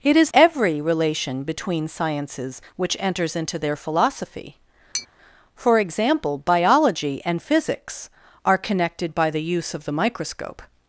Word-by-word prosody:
It 290 Hz, +3 st, +5 dB
is 320 Hz, -2 st, +6 dB
every 225 Hz, -, +6 dB
relation 155 Hz, -4 st, -1 dB
between 160 Hz, +1 st, -4 dB
sciences 145 Hz, -5 st, -6 dB
which 180 Hz, -1 st, -1 dB
enters 180 Hz, -4 st, -2 dB
into 165 Hz, 0 st, -4 dB
their 150 Hz, -1 st, -2 dB
philosophy. 170 Hz, -, -2 dB, 1.0 s
For 235 Hz, -3 st, +4 dB
example 215 Hz, -, 0 dB
biology 175 Hz, -, +3 dB
and 170 Hz, -1 st, -2 dB
physics 315 Hz, +1 st, -2 dB, 0.4 s
are 190 Hz, -, +5 dB
connected 175 Hz, -4 st, -3 dB
by 160 Hz, -1 st, +2 dB
the 155 Hz, 0 st, -3 dB
use 170 Hz, 0 st, -3 dB
of 155 Hz, -2 st, -9 dB
the 145 Hz, -, -5 dB
microscope. 180 Hz, -1 st, -4 dB
170 Hz, 130 wpm, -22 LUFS, 155-205 Hz, 1.0 s, is